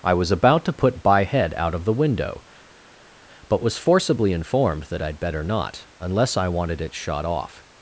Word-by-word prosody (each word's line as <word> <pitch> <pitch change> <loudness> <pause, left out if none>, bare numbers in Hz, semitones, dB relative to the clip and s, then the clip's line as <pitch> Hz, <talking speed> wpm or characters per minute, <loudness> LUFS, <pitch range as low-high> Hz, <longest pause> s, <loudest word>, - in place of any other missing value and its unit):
I 90 - +3
was 90 +1 +1
about 155 - +5
to 180 - -1
put 130 -2 0
by 100 0 +5
head 95 - 0
out 85 +2 -2
of 85 0 -7
the 110 - +2
window, 140 -2 -1 1.0
but - - +1
was 115 -2 -1
forcibly 125 - +3
informed 85 - 0
that 80 - -7
I'd 75 -1 -6
better 80 -3 -4
not, 105 +6 -4
unless 95 +8 0
I 95 - 0
wanted 85 -2 -3
it - - -7
shot - - -5
off. - - -6
95 Hz, 190 wpm, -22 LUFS, 85-120 Hz, 1.0 s, about